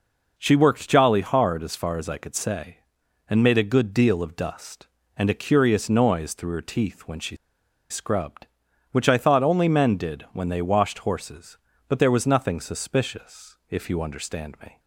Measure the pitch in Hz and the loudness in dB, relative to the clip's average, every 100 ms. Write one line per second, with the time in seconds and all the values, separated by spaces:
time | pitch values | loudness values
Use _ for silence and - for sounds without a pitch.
0 | _ _ _ _ - 143 147 - - 143 | _ _ _ _ 2 6 6 2 2 4
1 | 131 107 92 135 104 82 82 - 87 82 | 6 2 2 2 2 -2 -8 -6 -6 -4
2 | 80 76 - - - 95 78 - _ _ | -6 -10 -8 -6 -6 -6 -10 -20 _ _
3 | _ _ _ 107 120 113 101 127 107 98 | _ _ _ 4 4 4 2 0 2 2
4 | 120 87 85 80 82 - - - - _ | 2 2 -4 -6 -8 -8 -20 -20 -20 _
5 | _ - 101 - - 147 127 104 - 110 | _ -4 -2 -2 2 2 4 2 2 2
6 | 123 85 78 - 87 85 - - 107 - | 2 0 -6 -8 -8 -8 -6 -4 -4 -6
7 | - 80 - - _ _ _ _ _ - | -14 -12 -12 -14 _ _ _ _ _ -12
8 | - 101 73 - - _ _ _ _ 127 | -4 -4 -4 -14 -20 _ _ _ _ 0
9 | 117 123 151 139 139 180 170 151 135 98 | 2 4 4 4 4 2 2 2 2 0
10 | 87 73 - 92 87 87 87 101 101 - | -4 -10 -12 -8 -4 -4 0 2 2 -2
11 | 104 87 - 76 - - _ _ _ 135 | -6 -6 -8 -20 -20 -20 _ _ _ 2
12 | 139 123 139 135 - 82 - - - 135 | 2 2 2 0 0 -6 -8 -10 -4 -2
13 | 123 - - - - _ _ 95 - 85 | -4 -10 -18 -20 -20 _ _ -8 -4 -4
14 | 80 73 - 82 76 - - _ | -4 -10 -10 -10 -10 -16 -20 _